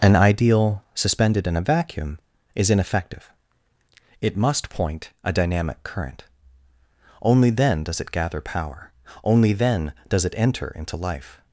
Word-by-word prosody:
An 100 0 +9
ideal 105 +1 +4
suspended 105 -1 +2
in 90 -2 -1
a 85 - 0
vacuum 90 - -2 0.4
is 105 +1 +2
ineffective: 95 -2 -1 0.9
it - - -2
must 140 +8 +1
point 80 +1 -6
a - - -1
dynamic 85 -4 -1
current. 65 - -9 1.0
Only 125 +2 +5
then 120 - +2
does 80 +1 -4
it - - -9
gather 85 -1 -3
power, 75 -6 -8 0.3
only 110 0 +5
then 105 -8 0 0.2
does 95 -2 +1
it 90 - -3
enter 125 +3 0
into 80 0 -10
life. 90 +2 -8
100 Hz, 140 wpm, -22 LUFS, 85-115 Hz, 1.0 s, An